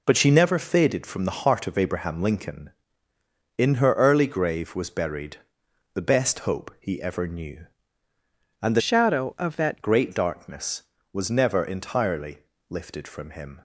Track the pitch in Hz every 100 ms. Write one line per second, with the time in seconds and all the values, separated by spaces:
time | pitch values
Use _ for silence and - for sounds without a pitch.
0 | - 127 143 147 175 175 - 175 151 101
1 | - - 95 - 139 120 - 98 92 87
2 | 87 80 101 104 - 76 76 _ _ _
3 | _ _ _ _ _ - 131 127 131 110
4 | 135 147 143 95 87 82 80 92 85 -
5 | 82 76 76 - _ _ _ _ _ -
6 | 85 127 127 - - 82 - - - 92
7 | 90 - 90 85 78 73 82 _ _ _
8 | _ _ _ _ _ _ 110 113 - 233
9 | 226 147 131 - 175 151 156 - - 113
10 | 139 101 90 76 - 73 - - _ _
11 | _ 95 92 120 127 95 82 95 - 127
12 | 107 80 73 73 _ _ _ 87 - 76
13 | 71 - 78 80 71 69